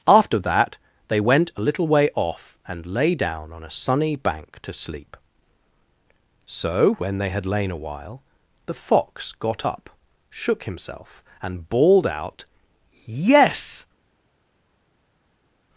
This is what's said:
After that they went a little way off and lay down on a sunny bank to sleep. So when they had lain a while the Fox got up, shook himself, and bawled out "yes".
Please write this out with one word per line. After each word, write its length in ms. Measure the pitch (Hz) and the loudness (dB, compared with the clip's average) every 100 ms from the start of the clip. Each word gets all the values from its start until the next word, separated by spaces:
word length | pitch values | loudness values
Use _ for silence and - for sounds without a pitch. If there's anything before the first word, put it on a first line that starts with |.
| - | 8
After 320 | 208 - 107 | 6 6 -2
that 380 | 87 90 120 - _ _ _ | 0 0 0 -4 _ _ _
they 120 | 107 | 0
went 320 | 107 143 170 | 4 4 2
a 60 | - | 0
little 280 | 117 147 165 | -2 0 2
way 220 | 151 143 | 2 2
off 400 | - 85 82 - _ - | 0 -2 -4 -16 _ -12
and 200 | 85 85 | -10 -6
lay 280 | 104 156 | -2 0
down 360 | 180 87 80 78 | 0 -4 -4 -12
on 120 | 82 | -14
a 80 | 80 | -12
sunny 440 | - - 135 156 | -6 -2 0 0
bank 440 | 147 95 78 78 - | -2 -4 -4 -12 -14
to 120 | - | -12
sleep. 440 | - - 76 - - _ _ _ _ _ _ _ _ _ _ _ _ | -8 -8 -8 -14 -20 _ _ _ _ _ _ _ _ _ _ _ _
So 500 | - - 85 90 165 233 | -12 -6 -4 2 2 2
when 200 | 95 98 | -4 -2
they 100 | 98 | -2
had 160 | 95 | -4
lain 260 | 92 104 98 | -2 -2 -2
a 60 | 85 | -6
while 460 | 76 73 76 123 _ _ _ _ - | -10 -12 -14 -16 _ _ _ _ -12
the 80 | |
Fox 580 | 165 - 220 - - - | -12 2 2 2 -12 -12
got 340 | - 107 110 | -6 -6 -2
up, 240 | - - - _ _ _ _ | -6 -6 -16 _ _ _ _
shook 360 | - - 220 | -6 -2 -2
himself, 580 | - 82 - - - - _ - | -4 -8 -10 -12 -18 -20 _ -10
and 280 | 95 90 82 | -8 -8 -4
bawled 380 | 120 160 196 107 | 4 6 6 4
out 380 | 76 87 - - _ _ _ _ _ - | -4 -8 -12 -20 _ _ _ _ _ -10
"yes". 800 | 117 190 285 220 - - - - _ _ _ _ _ _ _ _ _ _ _ _ _ _ _ _ _ _ | -2 4 6 6 2 -2 -2 -8 _ _ _ _ _ _ _ _ _ _ _ _ _ _ _ _ _ _